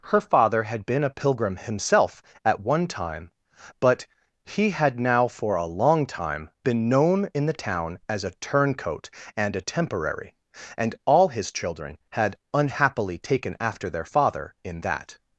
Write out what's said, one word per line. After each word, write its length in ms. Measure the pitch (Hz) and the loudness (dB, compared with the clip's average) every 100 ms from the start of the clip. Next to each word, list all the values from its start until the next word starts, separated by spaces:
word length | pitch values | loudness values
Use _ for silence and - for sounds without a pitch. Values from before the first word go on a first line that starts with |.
Her 160 | - 208 | 2 0
father 420 | - 147 110 110 | 4 4 6 2
had 240 | 110 117 101 | -2 -6 -2
been 160 | 131 | 0
a 80 | 143 | 0
pilgrim 460 | - 139 123 107 92 | 0 -2 0 -2 -4
himself 640 | - 104 - 208 92 - _ - | -6 -6 2 2 2 -2 _ -2
at 160 | 113 107 | 0 0
one 280 | 101 156 175 | 0 0 0
time; 420 | - 85 80 87 _ _ _ - _ | -4 -6 -8 -12 _ _ _ -20 _
but 280 | 127 127 - _ _ _ | 4 4 -4 _ _ _
he 260 | - - 208 | -8 0 0
had 280 | 156 151 120 | 2 0 2
now 280 | 123 120 123 | 2 4 2
for 280 | - 107 | 0 -2
a 140 | 90 85 | -2 -2
long 380 | 87 127 160 135 | 2 4 4 0
time 420 | - 82 76 78 _ | -4 -4 -6 -8 _
been 260 | - 117 113 | 0 2 4
known 400 | 131 160 190 196 | 4 4 2 -2
in 100 | 147 | -2
the 80 | 151 | -2
town 460 | 151 113 90 82 90 - | -2 -4 -4 -4 -8 -8
as 140 | 104 | -6
a 100 | 95 | -6
turncoat 760 | - - 143 143 131 87 76 - - - - | -10 -2 0 2 0 -4 -6 -10 -20 -12 -4
and 180 | 104 | -4
a 60 | 95 | -4
temporary, 720 | - - 170 92 76 - - _ _ - - | -4 -4 -2 -2 -4 -6 -12 _ _ -20 -16
and 200 | - 113 - | -4 -4 -2
all 220 | - 156 185 | 4 6 6
his 240 | 113 92 | 0 -6
children 480 | - 92 80 73 78 _ | -6 -6 -6 -10 -14 _
had 220 | - 107 101 _ | -2 -2 -2 _
unhappily 680 | 143 147 - 139 - 98 85 | 0 0 2 2 2 -4 -6
taken 360 | - 131 101 85 | -2 -2 -2 -4
after 320 | 113 - 95 | -6 -4 -6
their 140 | 82 | -6
father 520 | 82 147 131 71 73 _ | -2 2 2 -2 -12 _
in 160 | 95 85 92 | -10 -6 -4
that. 320 | 76 - - _ | -4 -8 -20 _